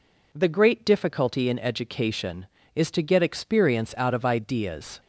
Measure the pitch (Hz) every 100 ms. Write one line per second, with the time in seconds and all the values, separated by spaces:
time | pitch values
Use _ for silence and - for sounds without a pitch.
0 | _ _ _ 151 175 160 220 226 - 202
1 | 170 - 127 135 123 123 120 113 120 -
2 | 113 107 95 87 92 _ _ - 160 -
3 | 151 185 170 - - 220 170 117 113 -
4 | 127 120 123 120 104 123 98 76 - -